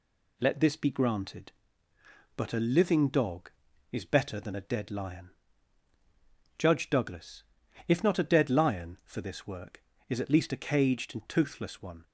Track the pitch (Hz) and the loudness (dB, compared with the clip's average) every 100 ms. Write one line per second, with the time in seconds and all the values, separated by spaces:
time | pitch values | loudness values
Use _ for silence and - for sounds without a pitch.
0 | _ _ _ _ 127 - 156 - 147 - | _ _ _ _ -2 4 2 2 -2 2
1 | 123 107 95 92 - _ _ _ _ _ | 0 0 -6 -12 -18 _ _ _ _ _
2 | - - _ - 113 117 113 135 180 160 | -20 -20 _ -8 -4 -2 2 2 4 4
3 | 143 139 104 85 - _ _ _ _ 113 | 4 2 0 -4 -14 _ _ _ _ -10
4 | - 143 - 101 104 98 - 110 101 101 | 2 2 2 -8 -6 -8 -6 -6 -4 -6
5 | 95 90 90 _ _ _ _ _ _ _ | -6 -10 -16 _ _ _ _ _ _ _
6 | _ _ _ _ _ - 156 156 - 139 | _ _ _ _ _ 0 2 2 2 -2
7 | 110 85 - - _ _ _ - - 170 | -2 -10 -14 -20 _ _ _ -16 -2 2
8 | 214 190 160 160 151 131 156 95 85 87 | 2 0 4 4 4 2 2 0 -8 -14
9 | _ - 95 - - 90 92 - _ _ | _ -8 -8 -10 -10 -10 -12 -18 _ _
10 | _ 117 - 151 - 131 - 143 135 123 | _ -4 2 2 2 -8 -2 2 2 0
11 | - 113 - - 143 - 101 - 92 85 | -4 -10 -2 0 0 -2 -10 -8 -14 -14
12 | - | -18